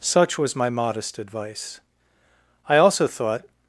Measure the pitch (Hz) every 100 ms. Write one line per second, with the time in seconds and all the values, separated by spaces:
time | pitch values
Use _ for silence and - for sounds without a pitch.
0 | - 180 170 - 139 135 123 120 117 110
1 | - - 101 110 107 104 - - _ _
2 | _ _ _ _ _ _ - 147 190 -
3 | 165 - 113 113 - _